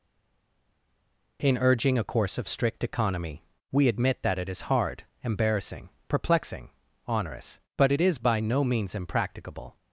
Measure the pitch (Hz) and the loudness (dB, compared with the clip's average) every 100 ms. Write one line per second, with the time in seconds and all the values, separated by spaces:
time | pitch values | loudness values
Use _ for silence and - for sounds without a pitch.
0 | _ _ _ _ _ _ _ _ _ _ | _ _ _ _ _ _ _ _ _ _
1 | _ _ _ _ 143 123 127 127 135 127 | _ _ _ _ 0 4 4 4 2 0
2 | - 120 98 - 104 - 117 - 117 - | 0 0 0 -2 -6 -2 -2 -2 -6 0
3 | 104 92 82 73 _ _ _ 135 135 107 | 0 0 -4 -8 _ _ _ 2 4 4
4 | 127 - 107 92 90 92 - 131 90 - | 0 0 -2 -2 -2 -6 0 0 0 -4
5 | - _ 123 101 110 107 - 78 71 _ | -16 _ -4 0 2 2 -2 -10 -14 _
6 | _ 147 - 165 - 76 58 _ _ _ | _ -2 2 0 0 -10 -12 _ _ _
7 | - 113 87 - - - _ - 135 139 | -4 -2 -2 -8 -12 -14 _ 2 2 4
8 | 185 131 117 110 110 131 135 120 101 101 | 2 2 0 2 0 0 0 0 -2 -6
9 | 90 120 98 - - 76 123 _ _ | -2 -2 -2 -8 -12 -12 -14 _ _